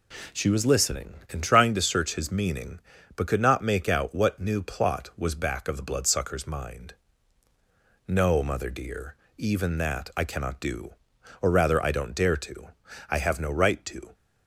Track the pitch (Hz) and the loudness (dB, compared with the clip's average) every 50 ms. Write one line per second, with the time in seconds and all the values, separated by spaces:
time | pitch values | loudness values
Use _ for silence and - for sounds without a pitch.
0 | _ _ - - - - - - - 101 104 107 110 127 143 107 - - 71 67 | _ _ -16 -16 -16 -10 -8 0 2 2 2 4 4 4 4 4 4 0 -2 -8
1 | - - - - - - - 82 80 - 120 117 117 117 110 95 87 - - 90 | -8 -14 -18 -20 -14 -8 -6 -6 2 6 6 8 8 6 2 0 0 0 0 0
2 | 80 - - 95 78 - 92 101 101 92 73 64 62 69 67 - _ _ - - | 0 0 -4 -4 -4 -2 -2 0 0 0 -2 -4 -8 -10 -14 -16 _ _ -20 -20
3 | - _ - - 92 - 110 101 113 127 135 - 101 113 104 95 - - 87 71 | -20 _ -6 -6 0 0 2 4 6 4 4 4 2 0 0 0 2 2 0 0
4 | 69 - - 90 107 110 - - 92 107 107 104 92 - - - 110 92 69 - | 0 -2 0 2 2 2 2 0 -4 -2 -2 -2 -2 -6 -4 0 0 0 0 -2
5 | - - _ - 85 85 73 78 85 76 67 67 - - 73 69 67 67 67 65 | -8 -14 _ -4 -2 -2 -2 -2 -4 -4 -4 -4 -4 -6 -6 -6 -6 -6 -6 -2
6 | 65 - - 69 65 - 71 65 - - 78 69 64 60 60 60 62 - - _ | 0 0 0 0 -2 -4 -6 -8 -6 -6 -8 -8 -8 -10 -12 -16 -18 -18 -20 _
7 | _ _ _ _ _ _ _ _ _ _ _ _ _ _ _ _ _ _ _ _ | _ _ _ _ _ _ _ _ _ _ _ _ _ _ _ _ _ _ _ _
8 | _ - 90 95 92 90 85 73 67 71 69 64 67 62 62 - 64 62 60 - | _ 0 2 4 4 6 4 4 2 0 -2 -4 -4 -6 -6 -8 -10 -10 -10 -10
9 | - - - _ _ _ _ - - 110 104 95 95 87 85 80 82 78 69 64 | -12 -14 -16 _ _ _ _ -4 -2 0 0 0 0 0 0 0 -2 -2 -2 -4
10 | 67 - - - 85 - - 76 69 65 65 - - 69 60 57 50 50 - _ | -6 -8 -4 -4 -4 -4 -4 -6 -6 -6 -6 -6 -6 -6 -6 -6 -12 -14 -18 _
11 | _ _ _ _ _ - - - - 90 85 92 80 78 80 80 - 73 71 71 | _ _ _ _ _ -20 -10 0 2 4 6 6 6 6 4 2 2 0 0 -2
12 | 69 60 65 - 92 90 80 73 - - - - - - _ _ _ - - - | -4 -4 -2 0 2 2 2 0 -4 -10 -14 -14 -16 -18 _ _ _ -20 -18 -18
13 | - - 76 73 71 85 78 73 78 73 73 78 92 104 87 - _ - - - | -6 -4 -4 0 0 0 0 0 -2 -2 2 4 4 2 2 0 _ -12 -12 -12
14 | - - - _ _ _ _ _ _ | -14 -14 -20 _ _ _ _ _ _